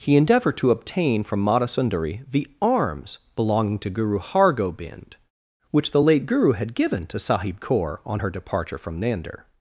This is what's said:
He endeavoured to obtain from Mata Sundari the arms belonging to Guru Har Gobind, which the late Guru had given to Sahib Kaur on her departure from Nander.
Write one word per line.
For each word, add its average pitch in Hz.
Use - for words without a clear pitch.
He 143
endeavoured 160
to 127
obtain 117
from 101
Mata 117
Sundari 98
the 139
arms 147
belonging 107
to 101
Guru 104
Har 190
Gobind, 90
which 147
the 147
late 147
Guru 226
had 110
given 180
to -
Sahib 98
Kaur 82
on 107
her 101
departure 90
from 82
Nander. 104